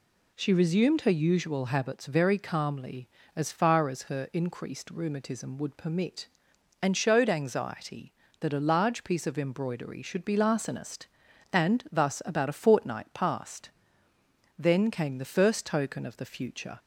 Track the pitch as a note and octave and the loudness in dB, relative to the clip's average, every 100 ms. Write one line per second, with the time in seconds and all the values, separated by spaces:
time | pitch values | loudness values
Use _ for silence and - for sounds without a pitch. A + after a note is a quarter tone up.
0 | _ _ _ - - F3+ F3 F#3 B3 D#4+ | _ _ _ -6 2 4 4 4 4 4
1 | A3+ D#3+ D#3+ F3+ D#3+ C#3+ B2+ C#3 C3 - | 2 2 2 2 0 -4 0 0 0 -8
2 | - C#3+ F3+ G3 - D#3+ D3 C#3 C3 B2+ | 0 4 4 2 -2 -2 -2 -4 -10 -12
3 | B2 _ _ - D3+ - E3+ D#3+ C#3+ C3 | -14 _ _ -6 -6 2 4 4 2 -4
4 | - C#3 C3+ F3 F3 - - C3+ - E3 | -6 -6 -4 -4 -4 -4 -10 -10 -12 -8
5 | E3 C#3+ - B2+ C3+ C3+ D3 - D#3+ E3+ | -6 -6 -8 -10 -10 -6 -6 -6 -6 -4
6 | F3 - - _ _ _ _ _ F#3+ F#3+ | -4 -8 -16 _ _ _ _ _ 0 2
7 | A3+ A3+ A#3+ D#3+ C#3 C3+ - - - - | 4 4 4 0 -2 -4 -6 -10 -14 -16
8 | - _ _ _ D#3 C#3+ D3 E3 G#3+ A#3+ | -16 _ _ _ -2 0 2 4 2 -2
9 | - F3 E3 C#3+ C#3 B2+ C3 A#2+ - - | -4 -2 -2 -4 -6 -4 -6 -6 -10 -12
10 | C3 F#3 F#3+ G#3 G#3+ A3 - C3 - - | -8 -8 0 2 2 2 -2 -8 -10 -16
11 | - _ _ _ _ F#3 D#3+ A#3+ - D#3+ | -18 _ _ _ _ 2 4 2 0 0
12 | C#3+ - - D#3+ C3+ - A3+ G#3+ - G#2+ | 0 0 -4 -2 -2 2 6 6 4 -8
13 | - - F3 B2 - - - _ _ _ | -8 -2 -2 -2 -8 -16 -18 _ _ _
14 | _ _ _ _ _ - E3 F3 A3+ - | _ _ _ _ _ 0 2 4 2 0
15 | D3 C3 C3+ - G3+ A3 - D#3 C#3 - | -4 -4 -4 2 4 2 -2 -2 -2 -6
16 | C3 - C3 - B2 - - G#2+ | -10 -10 -12 -8 -8 -8 -14 -14